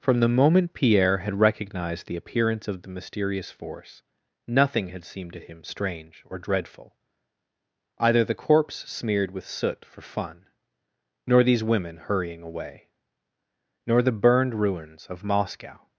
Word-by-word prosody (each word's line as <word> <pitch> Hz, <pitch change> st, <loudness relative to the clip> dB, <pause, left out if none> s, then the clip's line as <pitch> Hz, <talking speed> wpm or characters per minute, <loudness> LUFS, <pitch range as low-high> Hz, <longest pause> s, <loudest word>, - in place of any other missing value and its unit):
From 125 Hz, -2 st, +2 dB
the 115 Hz, -, +5 dB
moment 160 Hz, +9 st, +4 dB
Pierre 95 Hz, -7 st, +4 dB
had 100 Hz, +2 st, -5 dB
recognized 100 Hz, -6 st, 0 dB
the -, -, -5 dB
appearance 110 Hz, +4 st, -2 dB
of 95 Hz, -3 st, -5 dB
the 95 Hz, -, -17 dB
mysterious 95 Hz, +1 st, -5 dB
force -, -, -13 dB, 0.5 s
nothing 120 Hz, -4 st, +2 dB
had 90 Hz, -1 st, -12 dB
seemed 90 Hz, -2 st, -11 dB
to 85 Hz, -, -11 dB
him 80 Hz, -1 st, -18 dB
strange 80 Hz, -2 st, -7 dB
or -, -, -10 dB
dreadful: -, -, -5 dB, 1.0 s
either 115 Hz, 0 st, +4 dB
the 115 Hz, -, -2 dB
corpse 155 Hz, +4 st, +2 dB
smeared 100 Hz, -4 st, -1 dB
with 95 Hz, 0 st, -10 dB
soot -, -, -4 dB
for -, -, -21 dB
fun 85 Hz, +3 st, -9 dB, 0.8 s
nor 125 Hz, 0 st, +6 dB
these 120 Hz, -2 st, +3 dB
women 95 Hz, -7 st, -1 dB
hurrying 85 Hz, -1 st, -4 dB
away 85 Hz, 0 st, -11 dB, 1.0 s
nor 120 Hz, +1 st, +4 dB
the 130 Hz, -, +3 dB
burned 120 Hz, +2 st, +4 dB
ruins 85 Hz, -7 st, -3 dB
of 90 Hz, -1 st, -10 dB
Moscow. 100 Hz, -1 st, -3 dB
100 Hz, 145 wpm, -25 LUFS, 90-120 Hz, 1.0 s, nor